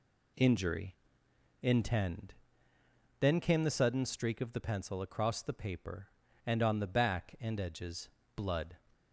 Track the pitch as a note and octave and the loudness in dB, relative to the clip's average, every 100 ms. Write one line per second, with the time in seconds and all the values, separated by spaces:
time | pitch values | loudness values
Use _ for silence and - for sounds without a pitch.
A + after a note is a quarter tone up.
0 | _ _ _ - C3 G#2+ F#2 E2+ F#2+ - | _ _ _ 4 4 6 2 -2 -8 -14
1 | _ _ _ _ _ _ C3 B2 G#2+ A#2 | _ _ _ _ _ _ 2 2 2 0
2 | F#2 E2 - - _ _ _ _ _ _ | 0 -4 -12 -20 _ _ _ _ _ _
3 | _ _ C#3 E3 - D#3+ D#3 - B2 C3 | _ _ 2 4 4 4 2 4 2 2
4 | B2+ - A#2 A2 A#2 A#2 - G2+ - F#2+ | -2 -2 -4 -2 -6 -4 -4 -4 -4 -6
5 | F#2+ - G#2+ - - - G#2+ F2 - F#2 | -6 -2 -2 -2 -8 -8 -6 -8 -8 -12
6 | G2 _ _ _ - A#2 A2+ G#2+ G2+ A2 | -14 _ _ _ -4 2 2 2 0 0
7 | A#2 F2+ - - A2+ G#2+ F2+ D#2+ F2+ E2 | 0 -2 -8 -8 -6 -4 -4 -6 -8 -8
8 | - _ _ - G2 E2+ D#2 E2+ _ _ | -14 _ _ -6 -2 -2 -4 -12 _ _
9 | _ | _